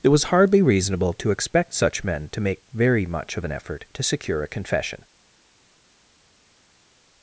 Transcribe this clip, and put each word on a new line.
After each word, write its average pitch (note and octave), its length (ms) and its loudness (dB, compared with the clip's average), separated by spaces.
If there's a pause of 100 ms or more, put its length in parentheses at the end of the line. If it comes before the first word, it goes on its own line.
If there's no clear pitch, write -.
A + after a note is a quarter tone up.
It C3+ 60 6
was D3 160 4
hardly G3 380 4
reasonable F#2+ 500 2
to - 160 -2
expect - 460 -2
such - 280 0
men D2+ 280 -6
to - 80 -8
make G2 240 -2 (100)
very A#2 320 2
much E2+ 320 -8
of F2 60 -6
an E2 80 -6
effort C#2+ 440 -10
to - 80 -8
secure E2+ 400 -4
a D2 60 -6
confession. - 580 -6 (2250)